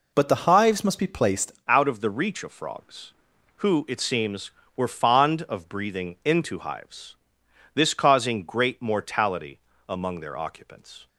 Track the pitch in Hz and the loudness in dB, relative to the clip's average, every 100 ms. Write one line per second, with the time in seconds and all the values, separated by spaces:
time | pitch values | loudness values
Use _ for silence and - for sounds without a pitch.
0 | _ - - 131 - 185 226 208 202 - | _ 0 2 2 6 6 6 2 -2 -2
1 | 185 - 107 98 - _ - 123 143 110 | -6 0 0 0 -6 _ 2 4 4 0
2 | 110 104 202 - 76 - 71 52 _ - | -4 -2 -6 -6 -14 -12 -10 -10 _ -20
3 | - _ _ _ _ _ 202 160 - 123 | -20 _ _ _ _ _ 0 0 -2 -6
4 | - 123 107 98 - _ _ - 123 - | -2 -2 -2 -6 -12 _ _ -4 -4 0
5 | 123 127 147 160 - 101 85 101 101 95 | 4 6 4 2 -4 -10 -8 -8 -6 -6
6 | 90 87 147 170 - 87 82 67 - - | -8 -4 0 0 0 -8 -8 -10 -14 -20
7 | - _ _ _ _ _ _ - 156 - | -20 _ _ _ _ _ _ 0 0 4
8 | 147 135 120 113 85 113 123 123 117 104 | 4 4 4 -4 -4 0 0 0 -2 -2
9 | - - 107 87 76 - _ _ - 92 | -2 -2 0 -2 -10 -18 _ _ -10 -6
10 | 92 87 76 71 80 - - - - - | -6 -6 -10 -8 -10 -10 -20 -20 -20 -20
11 | - | -20